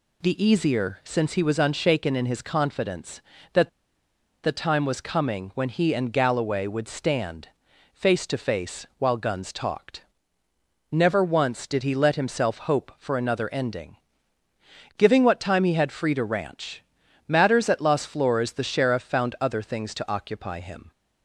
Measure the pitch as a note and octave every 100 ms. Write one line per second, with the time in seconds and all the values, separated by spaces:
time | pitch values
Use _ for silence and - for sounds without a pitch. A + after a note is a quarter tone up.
0 | _ _ F3+ - G#3 G#3 D#3 A#2 F#2+ G2
1 | - - D#3 - D3+ D3+ D3 D3 F3+ D#3+
2 | D3+ C3 B2 B2 - D#3+ C#3+ - G#2 F2
3 | - - _ - - - E3 _ _ _
4 | _ _ _ _ D#3+ - E3+ D3+ C#3+ B2+
5 | - E3+ C#3+ G2+ F#2+ C3 C3 - E3 B2
6 | B2+ C3 B2+ B2 A2 G2+ G2+ A2 A2+ -
7 | D#3+ C#3 F#2 E2 - _ _ _ _ _
8 | G3 F3+ - C3 - G#2 F2+ - - _
9 | C3 A#2+ A2+ F#2 F#2+ - G#2+ D2+ - -
10 | _ _ _ _ _ _ _ _ _ D#3
11 | E3+ G3 F3+ D#3+ C3+ A#2 - C#3 C3 C3
12 | D3 D3+ C3 - A#2 - - C3+ - _
13 | - C3 B2 A#2 A2 C3+ B2+ F#2 D#2 F2+
14 | _ _ _ _ _ _ _ - - -
15 | G3+ C4 B3 G3 G3+ F#3 F#3 E3 D3 -
16 | D#3+ C3+ G#2+ G#2+ D2 - - - _ _
17 | _ _ - D#3+ G3 A#3 G#3+ - D3+ D3
18 | - D3+ C3 A#2 A#2 - C3 - B2+ B2
19 | - C3+ B2 - C3 A2+ G#2+ A2+ G#2+ -
20 | - G2+ - G#2 G2+ F2 F2 E2 D#2+ _
21 | _ _